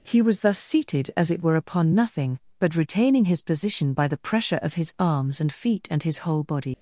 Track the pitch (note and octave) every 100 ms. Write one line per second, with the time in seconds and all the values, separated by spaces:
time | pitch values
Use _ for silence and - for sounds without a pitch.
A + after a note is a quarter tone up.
0 | - A#3 A3+ G#3 G#3 G3+ - D#4 - C#3+
1 | C3+ - E3+ E3+ E3 D#3+ - F3+ D#3+ F#3
2 | A#3 - C3 B2+ - _ F3+ E3 D#3 F#3+
3 | B3+ C4+ F#3 E3+ - D#3+ G#3 - C#3+ C3+
4 | C#3+ C#3+ - A3 - E3+ E3 E3+ D#3+ -
5 | F3+ D3 C3+ C#3 D3+ - A#3+ G3+ - D3+
6 | D#3+ D3+ F3 D#3 D3+ D3 C3 B2+